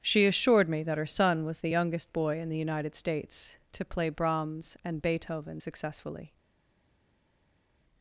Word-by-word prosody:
She 210 -2 +6
assured 200 0 +7
me 155 -1 -1
that 155 -1 -2
her 155 - -1
son 170 0 +3
was 160 0 -4
the 165 - -2
youngest 170 0 0
boy 160 -1 0
in 165 - -6
the 160 0 -4
United 155 -1 -3
States 155 -5 -5 0.2
to - - -5
play 170 -2 -2
Brahms 160 0 -1
and 165 -4 -6
Beethoven 160 - -3
successfully. 150 - -9
160 Hz, 150 wpm, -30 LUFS, 155-170 Hz, 0.2 s, assured